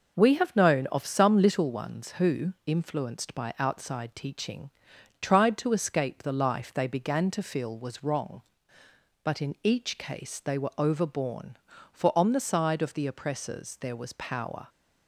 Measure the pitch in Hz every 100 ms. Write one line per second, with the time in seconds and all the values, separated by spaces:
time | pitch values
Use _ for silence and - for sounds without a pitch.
0 | _ - 233 294 359 214 175 135 131 139
1 | - - 202 214 196 190 147 110 113 117
2 | - - 180 131 165 - - 160 160 156
3 | 123 113 - - 117 - 135 - - 127
4 | 117 - 139 139 - - 143 _ _ -
5 | _ _ - 190 226 214 247 220 - 160
6 | 135 - 147 135 131 120 120 - 131 135
7 | 127 147 185 208 - 143 117 113 123 -
8 | 139 147 - - _ _ _ _ - _
9 | _ _ 151 147 143 - 208 240 - -
10 | - - 139 - - 139 135 - 147 151
11 | 165 143 131 - - 127 _ - - _
12 | 175 170 190 262 - 175 160 160 160 -
13 | 139 - 147 135 - - - - 131 117
14 | 123 - - 127 113 50 - _ _ _